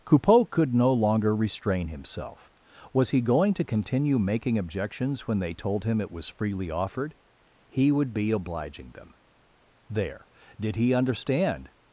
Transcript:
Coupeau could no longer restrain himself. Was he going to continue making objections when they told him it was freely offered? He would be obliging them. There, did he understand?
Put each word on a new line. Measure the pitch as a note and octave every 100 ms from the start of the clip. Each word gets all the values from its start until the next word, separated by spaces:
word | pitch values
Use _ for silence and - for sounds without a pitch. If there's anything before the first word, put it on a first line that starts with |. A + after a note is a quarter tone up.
Coupeau | - D3 - A#3+
could | A#3 - D3+
no | A#2+ B2
longer | B2+ G#2+ A2 G#2+
restrain | G#2+ A2 - G#2+ F#2 E2
himself. | D2 C#2 - C2+ - - _ _ - -
Was | C3 B2+
he | C3+
going | A#2+ B2+ G3+
to | F#3+
continue | D#3+ G#2+ G2+ B2+ D3 C3
making | F#2+ A2+ B2+ A2+
objections | E2+ F#2+ G#2 - C3 C3+ -
when | G#2
they | F2
told | F2 G2+ G2+
him | G#2+ A2
it | G2
was | E2+ -
freely | - G#2 F#2+ F2+
offered? | D#2+ F#2+ - D3+ - _ _ _ _ _
He | - C#3
would | C#3+ C#3
be | G#2+ G#2+
obliging | G#2+ F2 E2 D2+ C#2 B1
them. | - - _ _ _ _ _ _ _ _
There, | G#2+ F2 - - _ - -
did | A2 G#2+
he | A#2+
understand? | B2+ C3 A2+ - C3+ F#3 D#2 C2 _ _